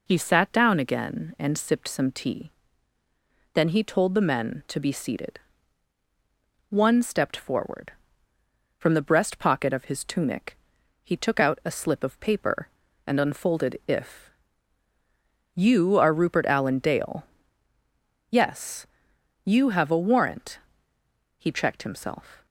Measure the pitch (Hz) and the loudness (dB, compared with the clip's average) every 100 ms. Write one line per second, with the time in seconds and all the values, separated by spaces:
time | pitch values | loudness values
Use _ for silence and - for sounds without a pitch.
0 | _ 180 - 170 190 226 233 175 127 123 | _ -2 4 2 4 2 4 2 0 -2
1 | 110 - 160 - 143 151 - 151 - - | -4 -8 -10 -6 -4 -4 -2 -4 -4 -4
2 | 131 - 131 - 160 _ _ _ _ _ | -4 -2 -6 -6 -12 _ _ _ _ _
3 | _ _ _ _ _ - 160 196 214 - | _ _ _ _ _ 0 2 0 0 0
4 | 185 190 180 123 113 147 - - 143 - | 2 2 2 0 -2 -8 -10 -4 -4 -6
5 | - 110 - - _ _ _ _ _ _ | -8 -8 -10 -14 _ _ _ _ _ _
6 | _ _ _ _ _ _ _ 202 214 240 | _ _ _ _ _ _ _ 2 4 4
7 | 233 - 143 - - 127 - - - - | 2 -2 -2 -4 -4 -4 -4 -12 -16 -20
8 | _ _ _ _ _ _ _ _ 170 160 | _ _ _ _ _ _ _ _ 2 2
9 | 143 160 - - 165 135 139 131 - 139 | 4 2 2 -2 0 2 0 -2 -6 -10
10 | - - 143 67 - - _ _ _ _ | -6 -4 -2 -4 -8 -20 _ _ _ _
11 | _ 170 - 220 147 - 160 - - - | _ -4 -2 2 2 2 -6 -6 -2 -2
12 | 135 _ - 208 - - - _ _ _ | -4 _ -4 -2 -2 -4 -6 _ _ _
13 | - 139 143 143 180 165 127 - - 127 | -4 -2 -2 -2 -2 0 -2 -4 -4 -4
14 | - - - _ _ _ _ _ _ _ | -4 -20 -20 _ _ _ _ _ _ _
15 | _ _ _ _ _ - 208 240 175 202 | _ _ _ _ _ 0 4 4 4 4
16 | 151 156 175 170 - 139 135 131 156 131 | 4 4 2 2 2 2 2 0 0 0
17 | - - - _ _ _ _ _ _ _ | -2 -10 -14 _ _ _ _ _ _ _
18 | _ _ _ 233 180 - - - - _ | _ _ _ 0 0 -4 -14 -16 -18 _
19 | _ _ _ _ - 226 277 180 147 165 | _ _ _ _ 0 2 2 0 0 0
20 | 185 247 156 - - - _ _ _ _ | 2 2 2 -6 -16 -20 _ _ _ _
21 | _ _ _ _ 160 - 143 - 110 90 | _ _ _ _ -6 -2 -2 -2 -12 -10
22 | - - - - _ | -12 -12 -18 -20 _